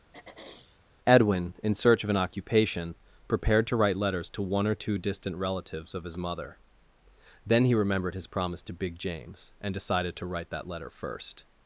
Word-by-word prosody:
Edwin, 100 -8 +6
in 105 -1 +2
search 115 +2 +5
of 105 - 0
an 100 - +3
occupation, 95 -2 +1 0.3
prepared 110 0 +3
to 120 - +1
write 100 -4 +3
letters 100 -4 -1
to - - -6
one 100 +2 0
or 110 - +1
two 105 -2 -3
distant 95 -3 -4
relatives 95 -3 -5
of 90 - -7
his 85 -2 -10
mother. 85 -1 -6 0.9
Then 115 +2 +5
he 125 - +5
remembered 95 -4 +1
his 95 -3 -8
promise 90 -2 -3
to - - -10
Big 85 -1 -6
James, 85 -4 -8
and 100 -2 -4
decided 90 -2 -1
to - - -7
write 85 -1 -6
that - - -7
letter - - -9
first. - - -10
95 Hz, 175 wpm, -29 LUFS, 90-105 Hz, 0.9 s, Edwin